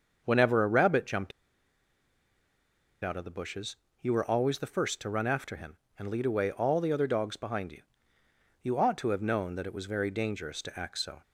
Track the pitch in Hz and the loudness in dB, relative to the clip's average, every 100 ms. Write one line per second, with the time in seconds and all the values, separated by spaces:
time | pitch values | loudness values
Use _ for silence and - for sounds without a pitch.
0 | _ _ - 117 123 117 104 117 185 135 | _ _ 2 6 6 6 6 6 6 4
1 | - 101 98 - _ _ _ _ _ _ | 0 -4 -4 -12 _ _ _ _ _ _
2 | _ _ _ _ _ _ _ _ _ _ | _ _ _ _ _ _ _ _ _ _
3 | 95 87 90 90 85 98 104 - _ _ | -6 -6 -8 -8 -8 -8 -10 -12 _ _
4 | 123 113 - 117 131 139 127 - 160 - | 0 0 2 2 2 -2 -4 -2 -2 -4
5 | 107 107 113 139 - 101 78 78 _ - | -2 0 0 -2 -4 -12 -12 -18 _ -10
6 | 101 113 127 107 98 - 120 165 165 147 | -6 -2 0 2 0 2 2 2 0 0
7 | 139 113 107 - 113 113 90 76 _ _ | 2 0 0 -6 -4 -4 -4 -12 _ _
8 | _ _ _ _ _ _ 185 185 240 - | _ _ _ _ _ _ -2 2 2 2
9 | 120 98 107 113 90 90 92 101 95 104 | 0 0 2 0 0 -4 -6 -6 -4 0
10 | 101 98 110 98 80 - - - 87 - | 0 0 -2 -4 -8 -10 -10 -10 -8 -6
11 | - 73 _ | -8 -10 _